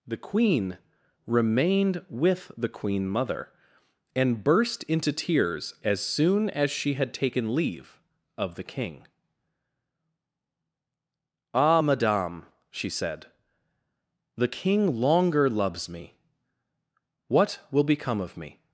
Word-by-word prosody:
The 115 -1 -6
queen 155 - +1 0.5
remained 155 - +2
with 180 +8 0
the 115 -1 -2
queen 100 -2 -3
mother, 115 +6 -3 0.6
and 125 -4 +1
burst 220 - +3
into 155 -2 0
tears 150 - -1
as 100 -1 0
soon 195 - +2
as 145 -3 0
she 145 0 -1
had 135 -2 -2
taken 125 -4 -1
leave 165 +4 -3 0.4
of - - -4
the - - -10
king. - - -8 2.5
"Ah, 160 +2 +6
madame!" 105 - +1 0.2
she - - -5
said, - - -4 1.1
"the 125 +1 +1
king 190 - +1
longer 150 +1 +4
loves 95 -7 -2
me! 85 0 -14 1.1
What - - +3
will 145 +1 +4
become 145 -8 0
of 90 - -9
me?" - - -13
135 Hz, 110 wpm, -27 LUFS, 110-165 Hz, 2.5 s, Ah